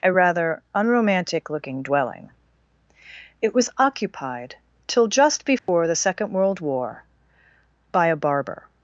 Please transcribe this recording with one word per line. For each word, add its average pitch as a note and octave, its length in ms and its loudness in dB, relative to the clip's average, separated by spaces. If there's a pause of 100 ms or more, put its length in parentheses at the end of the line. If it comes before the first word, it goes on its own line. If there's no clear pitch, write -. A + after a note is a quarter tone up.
A F#3+ 80 2
rather F3 520 2 (120)
unromantic G3+ 760 0
looking C3+ 320 -6
dwelling, C3+ 500 -2 (1080)
it G#3+ 120 0
was A#3+ 140 2 (100)
occupied C#3 800 -4 (320)
till A#3 200 2
just C#4 360 2
before F3+ 440 0
the E3 140 -2
Second G3 300 -2
World F#3+ 300 0
War B2+ 420 -6 (880)
by F3 140 2
a E3 100 2
barber. C#3+ 500 -4 (180)